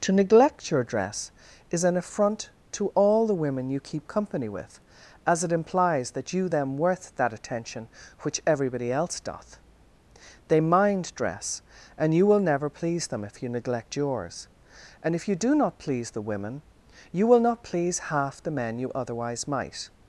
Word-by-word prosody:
To - - +1
neglect 220 +8 +6
your - - +3
dress, - - -4 0.4
is 175 0 0
an 180 -1 +4
affront 205 +4 0 0.2
to 200 - -2
all 210 +4 +5
the 205 -4 +1
women 135 -4 -2
you 140 +1 -2
keep 150 +1 -9
company 205 - -3
with; 95 -3 -11 0.5
as 170 +1 +4
it 175 - -2
implies 165 -5 +1
that 135 +3 -7
you 185 0 0
them 140 -5 -1
worth 180 +3 0
that 120 -4 +1
attention 115 0 -9 0.3
which 150 -1 -3
everybody 130 -6 +1
else 165 +5 -1
doth; - - -13 0.9
they 160 0 +5
mind 180 +2 +3
dress, - - -4 0.4
and 155 0 +2
you 180 +4 +6
will 210 0 +7
never 150 -5 +1
please 170 +2 -3
them 105 - -6
if 100 - -17
you 130 - -5
neglect 120 +1 -5
yours; 130 -11 -4 0.5
and 160 +2 0
if 170 - -6
you 200 - +1
do 240 - +2
not 240 - +2
please 125 -5 -4
the 110 - -6
women, 105 +6 -7 0.5
you 205 +6 +2
will 240 -1 +9
not 235 0 +2
please 175 0 -2
half 140 -3 -2
the 170 - -5
men 120 -5 -4
you 130 0 -5
otherwise 120 -2 -4
might. - - -5
160 Hz, 175 wpm, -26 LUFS, 130-185 Hz, 0.9 s, will